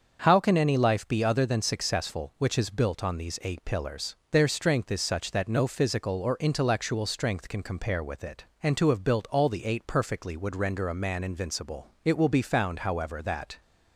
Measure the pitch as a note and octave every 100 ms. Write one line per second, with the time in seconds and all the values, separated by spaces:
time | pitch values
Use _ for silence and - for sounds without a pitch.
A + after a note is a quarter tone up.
0 | _ - E3 F#3+ G#3 F3 D3 C3+ A#2+ A2
1 | - A2+ A2 A2+ B2+ A#2 - A2 - F2+
2 | - - D2 _ C3+ - G#2 G2+ A2+ D#2+
3 | F#2+ E2+ E2 - F#2+ E2+ - F2+ C#2+ C#2+
4 | - - _ D#3 D3+ - E3+ C#3 - G2
5 | - F#2 - G2+ F#2+ A2+ C3 - C3+ A2+
6 | G#2 F#2 G#2 B2+ D#3 - B2+ A2 - A2+
7 | G#2+ - B2 F#2 - G#2 - F#2 - F2+
8 | D2 C#2 D#2 - - _ D3+ C#3 D#3+ A2+
9 | F#2+ A2+ - C#3 C#3+ G2 A2 A#2 - D3+
10 | - G2+ F2+ D#2+ G2 F#2 G2 F#2+ F2+ F2
11 | F#2+ F2+ F#2 F2+ F2 - D2 D2 - _
12 | D#3+ D#3 D#3 C3+ - C3 F#2+ E2+ G2+ E2+
13 | D#2+ D#2 D#2+ D#2 D2+ - _ _ _